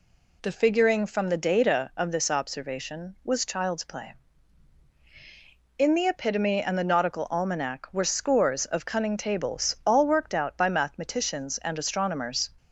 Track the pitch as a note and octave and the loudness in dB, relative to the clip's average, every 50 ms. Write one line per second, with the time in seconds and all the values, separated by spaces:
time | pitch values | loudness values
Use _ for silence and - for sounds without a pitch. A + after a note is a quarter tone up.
0 | _ _ _ _ _ _ _ _ - G3 - - - A3+ G#3 A#3 A3+ A3+ A3 G#3+ | _ _ _ _ _ _ _ _ -6 -6 0 4 4 4 6 6 6 6 4 2
1 | G#3+ G3+ - G#3 G3 F#3 F3 E3 D#3 D#3+ F3+ A3 C4 G#3 D3+ B2+ C3 C3+ - - | 0 -2 -2 -2 0 0 0 0 2 2 4 4 4 4 4 2 0 -4 -4 -4
2 | F3 F3 E3 D#3+ - - D3+ C#3+ C#3 - - D3 C3+ C#3 C3 C3 - - D3+ E3 | -2 -2 0 -2 0 0 0 0 -2 -2 -8 -8 -8 -8 -8 -8 -8 -10 -10 -10
3 | F3 F#3 F#3+ - _ - B3+ A#3+ - - - F#3+ F#3 F#3 F3 E3 - - - C3+ | -10 -12 -14 -10 _ -2 -2 -2 -2 -4 -4 -2 -2 -2 -2 -4 -8 -10 -10 -12
4 | A2+ - - - _ _ _ _ _ _ _ _ - _ _ - _ _ _ _ | -12 -12 -18 -20 _ _ _ _ _ _ _ _ -20 _ _ -20 _ _ _ _
5 | _ - - - - - - - - - _ _ _ _ _ - C#4 D4 D#4 E4+ | _ -20 -20 -20 -20 -20 -20 -20 -20 -20 _ _ _ _ _ 2 4 4 4 4
6 | F4+ F#4 F#4 - - A3+ G3+ G#3 G#3 G3+ G3 G3+ - - F#3 F#3 F3+ F3+ F3 F3 | 2 0 -2 0 -2 -2 0 2 0 2 2 0 0 0 0 0 2 4 4 4
7 | F3+ F3 - E3 D#3 - - E3+ F#3 F#3+ F3+ D#3+ C#3 B2+ B2+ C#3+ - - - F#3+ | 4 2 -2 -4 -6 -4 -2 -2 -2 -2 -2 -2 -4 -4 -6 -8 -14 -6 -4 -2
8 | F#3 - - - - C#4+ C#4 A#3+ F3+ C#3 C3 C#3 - - - E3+ - - - A3 | -2 -2 -2 -2 0 2 4 4 4 2 2 -2 -4 -4 -4 -4 -4 -4 -2 -2
9 | A3 G#3+ G#3 G#3 - G#3 G#3 F#3+ - A#2+ G#2+ - - - - - - G#3 A3+ C4+ | 0 0 -2 -4 -2 -2 -2 -2 -2 -4 -4 -2 -4 -4 -4 -2 2 4 4 4
10 | D4 C#4+ D#4 D#4 D4+ - - E3 D3 C#3 - - F3+ F#3 F#3 D#3 C#3+ D3 - - | 4 4 2 0 0 -2 -2 -2 -2 -2 -2 0 0 0 2 0 -2 -2 -4 -10
11 | E3+ - - B3 B3 - - C#3+ C3+ C#3 - - - E3+ D#3+ D#3 D3 - - G3 | -10 -6 -4 -4 -4 -4 -6 -6 -6 -8 -8 -6 -6 -6 -6 -4 -6 -4 -2 -2
12 | F#3+ F#3+ E3+ C#3+ B2 A#2+ B2+ - - - - - _ _ | -2 -2 -2 -4 -4 -4 -4 -4 -4 -4 -8 -20 _ _